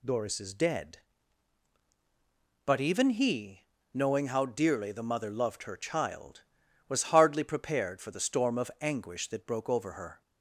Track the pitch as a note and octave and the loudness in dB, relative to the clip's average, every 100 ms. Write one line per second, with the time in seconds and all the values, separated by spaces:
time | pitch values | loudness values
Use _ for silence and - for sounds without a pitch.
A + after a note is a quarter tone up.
0 | B2+ A#2+ G#2 - F#2+ G2 E3+ A#2+ D2+ - | -2 -2 -2 -6 -8 0 0 0 -8 -18
1 | _ _ _ _ _ _ _ _ _ _ | _ _ _ _ _ _ _ _ _ _
2 | _ _ _ _ _ _ - C3+ C#3+ F#3 | _ _ _ _ _ _ 0 2 2 4
3 | C4+ A3 C4+ C3 G2+ F#2+ _ _ _ B2 | 2 4 0 0 -6 -16 _ _ _ -2
4 | C#3 C#3 C#3 C3 C3+ A2+ D#3 B2+ G2+ G#2+ | 2 2 2 0 -2 2 2 2 -2 -6
5 | A#2 A#2 G#2+ G#2+ A#2+ - - F#2+ - D#3+ | -4 -2 -4 -2 -2 -2 -12 -10 -6 -2
6 | A#2+ D#2+ C#2 - _ _ _ _ _ C3+ | -2 -6 -16 -20 _ _ _ _ _ -4
7 | - D#3+ D#3 D3 D3 D3+ - C#3+ F#2 F#2+ | 6 8 8 6 -2 -6 -2 -2 -2 -6
8 | - A2 - C#3 B2 A#2+ B2 - D3+ C#3 | -12 -6 -2 2 2 0 -4 -4 -4 -4
9 | F2 F2 - A2 - A2+ - B2 G2 F2+ | -8 -8 -6 -8 -4 -4 0 -2 -2 -10
10 | E2+ - _ _ | -12 -12 _ _